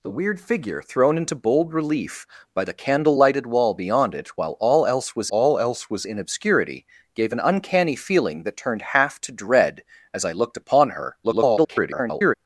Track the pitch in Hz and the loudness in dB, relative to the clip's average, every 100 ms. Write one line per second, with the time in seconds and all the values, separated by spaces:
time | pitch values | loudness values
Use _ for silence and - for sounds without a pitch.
0 | 147 131 196 190 - 233 110 71 - 127 | -8 -4 -4 -4 -4 -4 -4 -10 -6 2
1 | 131 160 160 143 110 143 165 160 151 151 | 4 4 -2 -4 0 0 0 -4 -2 -4
2 | 82 - - - _ - 92 - - 143 | -4 -12 -18 -20 _ -6 -6 -6 0 2
3 | 151 139 139 139 120 120 117 95 92 120 | 4 6 4 4 -2 2 2 0 -2 0
4 | 123 73 - - 80 - 113 151 120 131 | 0 -2 -10 -6 -6 -2 2 4 4 0
5 | - - 104 104 135 139 120 117 - 101 | -4 -6 -2 2 2 2 0 -4 -8 -8
6 | 98 104 92 - 208 165 73 64 _ - | -6 -8 -8 -6 0 2 0 -8 _ -20
7 | _ - 110 117 151 190 - 185 170 123 | _ -4 -2 0 0 0 0 0 0 -4
8 | - 180 101 78 92 - 131 110 - 135 | 0 0 0 -4 -8 -6 -6 -6 0 2
9 | 143 - - 120 101 127 78 73 _ - | 2 -2 -14 -12 2 4 4 -2 _ -20
10 | _ 98 92 82 117 - _ 139 135 76 | _ -6 -6 -2 -4 -4 _ 4 4 0
11 | 65 - 113 110 123 113 156 - 76 76 | -12 -6 -2 2 2 2 2 0 -2 -4
12 | 120 - 190 - | -6 0 0 0